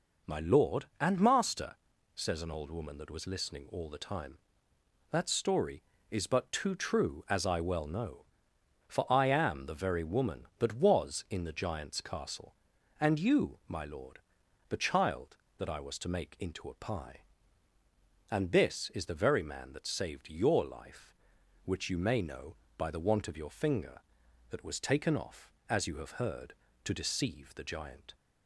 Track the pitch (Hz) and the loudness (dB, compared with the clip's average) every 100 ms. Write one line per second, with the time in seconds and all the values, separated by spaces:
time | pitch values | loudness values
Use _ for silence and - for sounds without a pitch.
0 | _ _ - 76 82 139 82 107 - _ | _ _ -6 -4 6 6 6 0 -6 _
1 | 170 190 220 262 - - - - _ _ | 0 6 6 6 2 -4 -8 -10 _ _
2 | _ - - 80 82 78 73 82 76 71 | _ -6 -2 -2 -2 -4 -6 -6 -6 -8
3 | 76 78 - 95 - 73 80 90 80 73 | -10 -8 -6 -6 -6 -8 -8 -8 -6 -8
4 | - 98 69 - _ _ _ _ _ _ | -6 -6 -6 -12 _ _ _ _ _ _
5 | _ 156 - - - 185 78 69 _ _ | _ -2 0 -2 2 2 2 -4 _ _
6 | _ 107 - 127 - - 196 185 - 226 | _ -4 2 2 2 -2 -2 -2 0 2
7 | 120 73 - 98 92 85 85 87 73 95 | 2 -2 0 2 4 2 2 0 -2 -4
8 | 110 - - _ _ _ _ _ _ - | -4 -8 -20 _ _ _ _ _ _ -2
9 | - 131 135 143 151 69 67 76 95 87 | 4 4 6 4 2 -2 -6 -2 0 0
10 | 80 110 123 65 - _ 117 110 196 139 | 0 0 0 -2 -12 _ -2 4 6 6
11 | 71 - - 95 82 78 92 78 71 - | 2 -8 -4 -4 -4 -2 -2 -2 -6 -10
12 | - 85 - - - _ _ _ _ _ | -6 -8 -6 -10 -12 _ _ _ _ _
13 | 156 156 202 285 71 - - 82 73 71 | 4 4 4 4 2 -6 -8 -6 -6 -8
14 | 65 - _ _ _ _ _ - - 185 | -12 -16 _ _ _ _ _ -2 2 4
15 | 165 67 64 - _ _ 87 76 71 - | 4 0 -10 -20 _ _ -6 -6 -6 -6
16 | 92 87 76 - 90 - - - - 95 | -4 -4 -4 -8 -8 -6 -12 -10 -6 -6
17 | 62 - _ _ _ _ _ _ _ _ | -8 -16 _ _ _ _ _ _ _ _
18 | _ _ _ 107 92 180 175 - - - | _ _ _ 0 4 6 6 0 -6 -6
19 | - 78 113 139 78 69 65 - - - | -6 2 4 4 0 -8 -10 -12 -8 -4
20 | 92 69 - 80 123 156 71 62 - - | -4 -6 -10 2 4 4 2 -8 -16 -20
21 | - _ _ _ _ _ - 92 - 90 | -20 _ _ _ _ _ -4 -4 -2 0
22 | 98 123 82 65 67 - _ - 80 87 | 2 2 -2 -8 -14 -16 _ -6 -4 0
23 | 87 107 - 80 73 - 156 123 69 65 | 2 2 0 -8 -10 -2 0 0 -2 -14
24 | _ _ _ _ - - 95 - - 147 | _ _ _ _ -14 -10 -8 -8 0 2
25 | 165 139 57 - - _ - 107 95 73 | 4 0 -2 -12 -20 _ -2 0 0 -6
26 | 76 - 117 64 67 - _ _ - 101 | -8 -4 -4 -4 -12 -18 _ _ -4 -2
27 | - - 135 - - - 71 80 73 65 | -2 -2 -2 -4 -14 -12 -8 -8 -8 -14
28 | - - _ _ | -20 -20 _ _